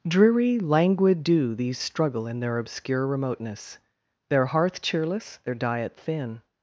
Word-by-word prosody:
Dreary, 230 +7 +5
languid 185 0 +3
do 150 -8 +3
these 125 +2 -4
struggle 130 -9 -2
in 115 +1 -7
their 120 -1 -2
obscure 130 +3 -3
remoteness; 125 -6 -5 0.5
their 135 -2 +4
hearth 160 +6 0
cheerless, 175 +5 -3
their 125 - -5
diet 120 -1 -4
thin. 130 -8 -6
140 Hz, 135 wpm, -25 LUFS, 120-170 Hz, 0.5 s, Dreary